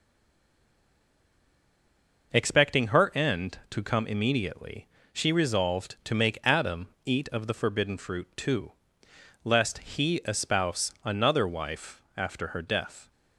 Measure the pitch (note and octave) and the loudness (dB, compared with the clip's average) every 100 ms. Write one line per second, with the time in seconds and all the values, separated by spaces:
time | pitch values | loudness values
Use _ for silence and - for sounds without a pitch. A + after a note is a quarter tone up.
0 | _ _ _ _ _ _ _ _ _ _ | _ _ _ _ _ _ _ _ _ _
1 | _ _ _ _ _ _ _ _ _ _ | _ _ _ _ _ _ _ _ _ _
2 | _ _ _ A#2+ - D3 C#3+ C#3 A2 D3 | _ _ _ 2 6 4 6 2 4 4
3 | G3 C3+ D3+ F2 F#2+ - - - G2+ A2+ | 4 2 0 0 -4 -8 -8 -8 -2 -2
4 | A2 G#2 A2+ C#3 F#2 - - - - _ | 0 0 0 0 -2 -8 -14 -14 -16 _
5 | _ - D#3 E3+ D3 G#2+ F2+ F2+ - - | _ -2 0 2 2 2 2 0 -4 -16
6 | - A2 A2 - B2+ D#3 G#2+ E2+ F2 _ | -4 2 2 2 2 2 0 -6 -10 _
7 | - C3 D3 A#2 A2 A#2 A2+ G2+ G2+ F#2+ | -2 -2 -2 -6 -4 -2 -2 0 -2 -4
8 | - F2+ - - - A#2+ E2 _ _ _ | -6 -8 -8 -6 -2 -2 -4 _ _ _
9 | - - - _ A2+ A#2 A2 - - - | -20 -20 -20 _ 2 4 4 -4 -12 -4
10 | D3+ E3+ - G#2+ - G2+ F2+ - - - | -2 -2 -4 -6 0 0 0 -2 -6 -6
11 | A2 G2+ A#2+ D3+ F#2+ E2+ D2+ D#2 - - | -4 2 2 2 0 -2 -6 -8 -10 -20
12 | _ - F#2 - E2 F2 - G#2 - - | _ -6 -6 -4 -8 -6 -2 -4 -4 -16
13 | - _ _ | -20 _ _